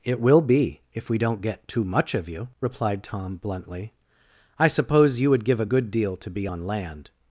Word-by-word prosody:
"It 125 Hz, -1 st, -2 dB
will 135 Hz, +7 st, +7 dB
be 135 Hz, -2 st, +2 dB
if 115 Hz, -, -9 dB
we 115 Hz, -, +1 dB
don't 115 Hz, -2 st, -1 dB
get 110 Hz, -2 st, -6 dB
too 115 Hz, -, -1 dB
much 90 Hz, -2 st, -1 dB
of 85 Hz, -, -4 dB
you." 95 Hz, +9 st, -10 dB
replied 115 Hz, -6 st, -3 dB
Tom 95 Hz, -2 st, -8 dB
bluntly. 95 Hz, +1 st, -9 dB, 0.6 s
"I 160 Hz, +2 st, +6 dB
suppose 150 Hz, -4 st, +4 dB
you 140 Hz, +2 st, +3 dB
would 130 Hz, -6 st, +3 dB
give 130 Hz, -2 st, +2 dB
a 110 Hz, -, 0 dB
good 120 Hz, 0 st, 0 dB
deal 105 Hz, -4 st, -1 dB
to 90 Hz, -, -11 dB
be 100 Hz, +1 st, -5 dB
on 90 Hz, -3 st, -7 dB
land." 90 Hz, -8 st, -7 dB
110 Hz, 215 wpm, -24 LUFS, 95-125 Hz, 0.6 s, will